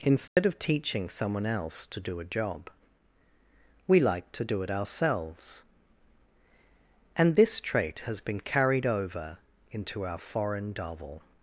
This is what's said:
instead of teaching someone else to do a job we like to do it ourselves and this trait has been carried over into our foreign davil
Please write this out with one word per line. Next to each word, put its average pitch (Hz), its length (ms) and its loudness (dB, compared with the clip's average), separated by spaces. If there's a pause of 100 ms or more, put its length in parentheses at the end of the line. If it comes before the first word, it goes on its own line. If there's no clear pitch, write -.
instead 143 440 4
of 185 100 -2
teaching 127 520 -2
someone 104 360 -2
else 104 400 -4
to - 140 -12
do 92 200 -6
a 85 60 -10
job 87 460 -6 (1160)
we 185 120 8
like 95 320 2
to - 120 -6
do 104 200 -2
it 92 80 -6
ourselves 98 920 -4 (1500)
and 165 220 6
this 214 240 6
trait - 480 -2
has 113 140 -4
been 104 180 -4
carried 131 480 2
over 87 520 -2 (340)
into 104 300 -6
our 87 160 -4
foreign 104 540 -4
davil 80 500 -8 (200)